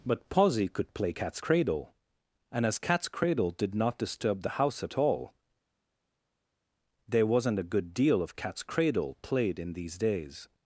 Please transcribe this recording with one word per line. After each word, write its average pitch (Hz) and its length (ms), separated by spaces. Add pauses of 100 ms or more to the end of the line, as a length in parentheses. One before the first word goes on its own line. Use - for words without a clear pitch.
But 120 240
Posy 143 380
could - 260
play 90 200
cat's 87 300
cradle, 117 580 (560)
and 120 160
as 110 120
cat's - 300
cradle 147 440
did 98 220
not 110 240
disturb 101 440
the 92 80
house 139 320
at - 160
all, 117 360 (1700)
there 113 180
wasn't 113 340
a 90 40
good 87 300
deal 120 280
of - 140
cat's - 280
cradle 104 580
played 104 380
in 85 140
these 85 240
days. 90 500 (180)